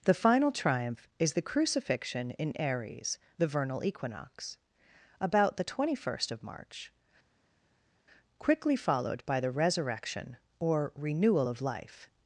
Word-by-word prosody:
The 185 - +7
final 255 +6 +6
triumph 125 - -1
is 165 -3 +3
the 175 - 0
crucifixion 270 - 0
in 150 +4 -5
Aries, 125 -8 -2 0.2
the 170 - +3
vernal 140 -2 -2
equinox, 195 - -6 0.6
about 200 +1 +4
the 185 - 0
twenty 280 - -1
first - - -2
of - - -9
March, - - -12 1.4
quickly 300 -2 +3
followed 125 - -1
by 135 -2 0
the 130 - 0
resurrection, 140 -5 -1 0.2
or 155 -4 +1
renewal 150 - +3
of 120 +1 -5
life. 135 -3 -7
155 Hz, 125 wpm, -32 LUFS, 130-205 Hz, 1.4 s, The